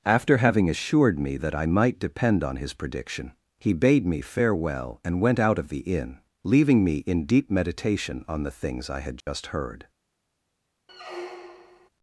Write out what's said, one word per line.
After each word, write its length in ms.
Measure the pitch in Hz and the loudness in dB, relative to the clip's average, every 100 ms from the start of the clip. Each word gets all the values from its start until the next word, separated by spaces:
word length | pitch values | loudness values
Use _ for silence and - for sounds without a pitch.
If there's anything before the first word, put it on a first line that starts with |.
After 320 | 101 117 - 135 | 4 2 4 4
having 300 | 127 107 90 | 4 4 2
assured 520 | 76 - 151 131 73 | 0 0 4 4 2
me 180 | 69 67 | -2 -2
that 160 | 78 | -4
I 140 | 73 80 | -2 0
might 320 | 92 123 123 | 2 2 0
depend 440 | 82 - 120 98 | -8 -2 2 2
on 120 | 71 | 0
his 180 | 65 69 | -6 -8
prediction, 600 | - 73 65 - - 62 _ _ _ | -8 -8 -8 -10 -12 -12 _ _ _
he 120 | 107 | -2
bade 320 | 82 127 143 | 2 4 4
me 180 | 87 76 | 2 -2
farewell 800 | - - 117 92 80 67 64 57 | -4 0 0 2 -2 -4 -8 -8
and 180 | 87 90 | -4 0
went 180 | 117 120 | 2 2
out 200 | 110 107 | 2 0
of 100 | 71 | -2
the 120 | 71 | -8
inn, 360 | 90 87 62 65 _ _ | -2 -4 -4 -12 _ _
leaving 400 | 92 135 147 120 | 2 4 6 6
me 200 | 90 73 | 4 0
in 220 | - 87 73 | 0 -2 2
deep 240 | 127 - | 0 2
meditation 760 | 98 87 - 110 101 - 64 - | 0 0 -4 -4 -2 -4 -10 -8
on 140 | 78 | -6
the 100 | 71 | -6
things 380 | - 73 62 64 | -6 -8 -6 -8
I 120 | 69 | -8
had 140 | 69 | -8
just 320 | 64 - 71 - | -10 -10 -10 -8
heard. 380 | 80 64 - - _ _ _ _ _ _ _ _ _ _ 359 - 359 359 359 - 359 - - _ _ | -6 -6 -12 -20 _ _ _ _ _ _ _ _ _ _ -20 -14 -12 -12 -14 -18 -20 -20 -20 _ _